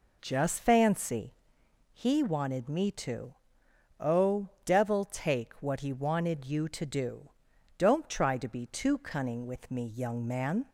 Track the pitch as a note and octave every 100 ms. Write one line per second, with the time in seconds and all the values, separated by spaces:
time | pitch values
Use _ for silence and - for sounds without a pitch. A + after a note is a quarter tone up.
0 | _ _ - C3 E3 - - A#3 A3+ F#3+
1 | - A#2 G#2+ _ _ _ _ _ _ _
2 | A#3+ D4 B3 D3+ C#3 C3 B2 D#3 G3+ -
3 | - A2+ B2 - _ _ _ _ _ _
4 | D3 E3+ G3 G3+ G3 _ - F#3 G#3 G3+
5 | G3+ - E3 B2+ A2+ - C#3+ C3+ C#3 C3
6 | C#3+ E3 E3+ D#3 C3 D3+ D#3 - D3+ C#3
7 | B2 A2+ C#3 _ _ _ _ - F#3 D4+
8 | - - D3 C3 B2 B2 A#2+ - C4+ C#3
9 | - D3 B2+ A#2 B2 B2+ - B2+ A#2+ A2+
10 | A#2+ A#2+ A#2 B2+ C3 G3 C#4